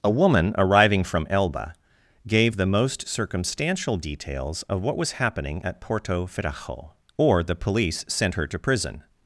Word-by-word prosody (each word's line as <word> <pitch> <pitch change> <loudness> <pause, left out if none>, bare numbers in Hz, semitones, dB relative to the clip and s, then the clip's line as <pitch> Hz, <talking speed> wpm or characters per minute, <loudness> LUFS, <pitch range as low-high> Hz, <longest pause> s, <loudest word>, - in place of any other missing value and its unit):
A 105 - +3
woman 110 - +4
arriving 100 0 +6
from 85 -3 -3
Elba 95 -2 -1 0.5
gave 110 0 +3
the 95 -1 0
most 125 +8 0
circumstantial 115 - -2
details 75 -1 -7
of 100 -2 -2
what - - -2
was - - -1
happening 75 +6 -3
at 90 0 -7
Porto 95 -4 -4
Ferrajo, 65 -7 -8 0.3
or 85 - +4
the 90 +1 -3
police 100 -2 -1
sent - - 0
her - - -2
to - - -7
prison. - - -2
95 Hz, 155 wpm, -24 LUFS, 85-110 Hz, 0.5 s, arriving